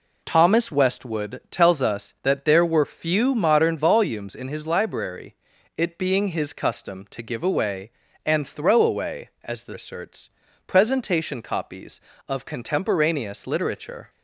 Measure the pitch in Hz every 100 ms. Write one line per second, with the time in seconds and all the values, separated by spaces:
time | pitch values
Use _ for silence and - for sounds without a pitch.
0 | _ _ - 165 175 220 - 143 131 -
1 | 120 110 104 127 _ - 175 151 123 104
2 | - _ 139 139 - 160 170 160 147 -
3 | 165 190 254 247 170 151 160 160 160 220
4 | 185 107 98 113 127 151 151 175 214 127
5 | 98 90 90 _ _ _ _ - 165 _
6 | 185 190 202 165 147 - 131 - - 95
7 | 98 - 113 117 175 160 107 95 101 _
8 | _ _ - 156 143 - 156 233 151 101
9 | 90 76 - _ - 120 - 101 - 92
10 | 87 - - _ _ _ - 185 220 262
11 | - 170 160 127 - 101 - 95 98 -
12 | _ - - 135 - 139 117 151 196 180
13 | 151 160 104 101 - 160 165 101 - 73
14 | 110 _